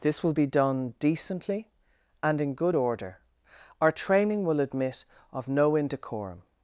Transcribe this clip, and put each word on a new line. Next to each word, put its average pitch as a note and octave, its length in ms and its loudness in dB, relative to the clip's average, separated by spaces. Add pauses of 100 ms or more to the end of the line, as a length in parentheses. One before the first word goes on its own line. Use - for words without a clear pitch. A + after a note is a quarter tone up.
This D3+ 220 0
will E3 100 2
be D3 160 2
done C3+ 520 0
decently F3+ 680 -2 (540)
and D3+ 180 0
in C#3+ 140 -2
good E3 220 0
order A#2 440 -2 (640)
our D#3 100 6
training G3+ 540 2
will D#3 160 2
admit C3 440 -2 (280)
of C3 160 -6
no D3 240 4
indecorum. A#2 720 -4 (200)